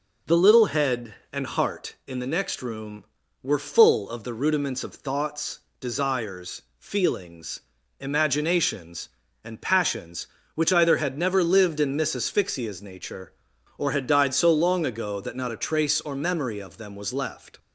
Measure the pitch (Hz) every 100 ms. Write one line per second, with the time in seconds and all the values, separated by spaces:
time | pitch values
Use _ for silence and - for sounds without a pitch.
0 | _ _ - 170 190 233 165 151 143 123
1 | 117 - _ 143 131 - 123 85 - -
2 | - 127 123 165 185 - 127 110 107 104
3 | _ _ _ _ 131 139 - - 202 120
4 | 101 117 113 110 147 151 143 127 107 -
5 | 139 139 147 - - - _ _ 127 117
6 | 139 127 107 92 90 - _ _ - 202
7 | 175 110 87 85 80 - _ _ _ _
8 | 139 147 156 139 156 180 - 101 85 87
9 | - _ _ _ 117 113 - 190 170 110
10 | 85 87 - _ _ - 160 180 170 147
11 | 143 135 180 190 170 190 185 151 139 143
12 | 151 127 - - 202 - 113 95 101 92
13 | - 98 92 _ _ _ _ - 143 139
14 | 127 147 139 165 170 156 175 180 147 110
15 | 104 101 123 123 123 110 - 156 147 -
16 | 151 139 165 175 131 104 95 87 107 101
17 | 104 131 123 71 - - _